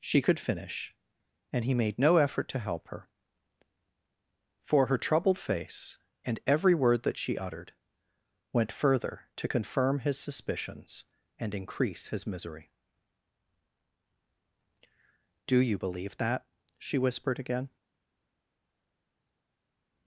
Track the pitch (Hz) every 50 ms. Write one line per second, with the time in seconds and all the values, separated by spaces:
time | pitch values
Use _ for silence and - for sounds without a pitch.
0 | - - - 147 - - 170 - - - 101 87 92 92 - - - - _ _
1 | _ _ _ _ _ _ _ _ _ _ - 127 117 131 131 120 113 107 107 -
2 | 135 156 175 170 147 139 - - - - - 120 104 107 87 82 _ - - -
3 | - _ _ _ _ _ _ _ _ _ _ _ - _ _ _ _ _ _ _
4 | _ _ _ _ _ _ _ _ _ _ _ _ _ - 156 139 131 113 127 117
5 | - - 156 160 180 202 185 - - - 101 85 85 - - - - - - _
6 | _ _ _ _ _ - 117 - _ - 143 156 185 190 175 156 135 120 120 117
7 | - 135 - - - - 117 - 95 92 - 85 - - _ _ _ _ _ _
8 | _ _ _ _ _ _ _ _ _ _ - 120 110 - - - - 139 135 123
9 | - - - - - _ _ - - - - 123 107 - - 135 127 135 143 139
10 | 113 147 135 - - - - - - - 90 - - - 92 - 87 - - -
11 | - _ _ _ _ _ _ - 117 107 101 98 92 - - - - 104 85 -
12 | - - - 101 - 113 95 87 - 85 78 80 - _ _ _ _ _ _ _
13 | _ _ _ _ _ _ _ _ _ _ _ _ _ _ _ _ _ _ _ _
14 | _ _ _ _ _ _ _ _ _ _ _ _ _ _ _ _ - _ _ _
15 | _ _ _ _ _ _ _ _ _ - 131 123 131 120 104 92 - 92 90 90
16 | 92 98 - - 120 113 123 131 _ _ _ _ _ _ _ _ - - - 135
17 | 127 127 123 - - 135 123 - 127 - 127 127 131 131 _ _ _ _ _ _
18 | _ _ _ _ _ _ _ _ _ _ _ _ _ _ _ _ _ _ _ _
19 | _ _ _ _ _ _ _ _ _ _ _ _ _ _ _ _ _ _ _ _
20 | _